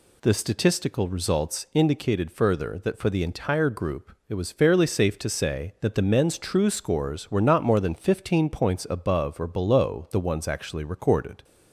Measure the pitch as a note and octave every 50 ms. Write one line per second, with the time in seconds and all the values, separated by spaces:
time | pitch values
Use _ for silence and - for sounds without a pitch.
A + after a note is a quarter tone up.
0 | _ _ _ _ - A#2+ G2+ - - - - - - F3+ F3 - - C3+ - -
1 | G2 F2+ F#2 F2 F2 - F2 D2+ D2+ E2 - - - _ _ D3+ D#3+ D#3 D3 -
2 | - B2+ A2 F2+ F2 E2 - - A#2 G#2 F#2 D2 C#2+ G#1+ G#1 F2+ - A2 - -
3 | - G#2+ G2 F#2+ E2+ E2+ - - - - C#3+ D#3 D#3+ C#3+ A2 - F#2 D#2 C#2 C2+
4 | - - - _ _ _ A2 F#2 F2 - - - D3+ D#3+ F3+ F#3 E3+ D3+ - -
5 | G#2+ G2 - - - A2 - - F#2+ D2+ C#2 C2+ D2+ F#2+ _ _ - G#2+ - -
6 | F#2+ G2 G#2+ B2 D3+ E3+ - - - - - F#3 G3+ G#3+ - - _ - F2 D2+
7 | C#2+ C#2 D2 D#2 - - G#2 G2 G#2 C3+ D#3+ D#3+ - A#2+ A2 G#2 F#2+ F2 E2 -
8 | - - F#3+ - - - F#3 D#3+ D#3 D3+ - - B2+ G2 F#2 F2+ - - F2 F2+
9 | - G2+ F#2 E2+ D2 D2 - - E2 E2+ F2 F#2+ F2+ G2+ B2 C3 F2+ G1+ G1+ B1+
10 | E2 _ - G2+ F2 F2 D#2+ D#2+ D#2+ E2+ D2+ - - - - D#2+ D2+ D2+ F#2 -
11 | - C#3+ G#2 D2+ - - - - _ _ _ _ _ _